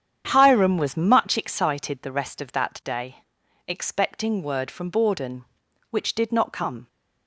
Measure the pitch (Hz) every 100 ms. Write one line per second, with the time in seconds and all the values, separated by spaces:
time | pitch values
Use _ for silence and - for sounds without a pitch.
0 | _ _ - 269 277 240 190 180 143 -
1 | 180 240 - - - - 170 143 - 135
2 | 139 135 139 - 135 135 127 - - 120
3 | 127 - _ _ _ _ - 180 - -
4 | - - 226 208 147 135 131 - 180 214
5 | 226 185 127 127 - _ _ _ _ 226
6 | - - 226 226 - - 175 123 - _
7 | _ _